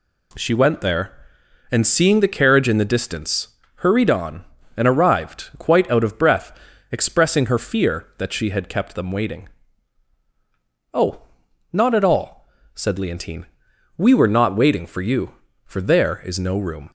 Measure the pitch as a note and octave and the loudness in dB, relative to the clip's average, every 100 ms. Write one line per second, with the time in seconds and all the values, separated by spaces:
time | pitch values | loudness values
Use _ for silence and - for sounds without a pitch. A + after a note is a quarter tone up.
0 | _ _ _ - - A#2 C#3 D#3+ F#2+ E2+ | _ _ _ -10 -4 2 2 2 -2 -2
1 | F#2+ - - _ _ _ _ A#2 A2+ - | -6 -12 -20 _ _ _ _ 0 0 2
2 | F3+ G#3+ G3 - C#3 C#3 B2 G#2+ G#2 A#2+ | 4 4 0 2 4 4 4 0 0 -2
3 | - E2 D2+ - - _ _ _ F3+ A#3 | -2 -8 -6 -6 -8 _ _ _ 0 2
4 | G#3+ G#2 D#2+ E2 - _ _ - B2 C3 | 2 0 -4 -12 -20 _ _ 0 2 4
5 | F3 F#2 D#2+ - - - - E3+ F3+ A#2 | 2 2 -4 -16 -18 -10 2 2 4 0
6 | A2 - D#3+ G#2 - - - - _ - | 0 0 0 0 -4 -20 -20 -20 _ -6
7 | - - D#3+ D3+ A#2 A#2+ - A3+ C#3 E2 | -2 2 2 0 0 -2 -2 0 0 -2
8 | - - F#2+ - G#2+ G2 F2 G#2 - - | -10 -10 -8 -4 -4 -4 -4 -8 -6 -8
9 | F2+ G2 A2 E2 F#2 _ _ _ _ _ | -6 -6 -6 -8 -16 _ _ _ _ _
10 | _ _ _ _ _ _ _ _ _ B3+ | _ _ _ _ _ _ _ _ _ -2
11 | G3 - _ _ _ _ _ F3+ B3 A3+ | -2 -4 _ _ _ _ _ -2 0 2
12 | F#3+ D3+ - - _ _ _ - - F#2+ | 2 2 -2 -18 _ _ _ -6 -4 -4
13 | F#2 F2 - E2 F2+ _ _ _ _ - | -6 -8 -10 -12 -14 _ _ _ _ 0
14 | G#3 B3 A2 A2+ A2+ G2 D3 F2 E2+ F#2 | 2 4 4 4 2 2 2 0 -6 -8
15 | F#2+ B2+ F#2 _ _ _ _ G2 G2 F3 | -4 -4 -6 _ _ _ _ -8 0 0
16 | F2+ D#2 - F#2 F#2 G2 F#2 D2+ D2 | 0 -4 -8 -6 -4 -4 -6 -10 -14